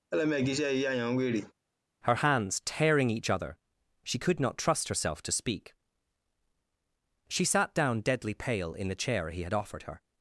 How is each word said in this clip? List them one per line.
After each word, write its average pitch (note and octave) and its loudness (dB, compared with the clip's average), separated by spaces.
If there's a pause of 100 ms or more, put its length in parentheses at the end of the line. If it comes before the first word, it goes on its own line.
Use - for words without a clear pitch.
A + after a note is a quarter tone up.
(2000)
Her A#2+ 4
hands B2+ 0
tearing D3 4
each A2 -2
other, E2+ -2 (460)
she - -4
could F3 0
not B2+ 0
trust - 0
herself - -2
to F#2+ -4
speak. - -4 (1500)
She - 0
sat - 2
down B2 2
deadly A#2 0
pale F#2 -2
in F#2+ -4
the F#2+ -2
chair F#2 -2
he E2+ -6
had F2+ -2
offered G2+ -4
her. - -12 (180)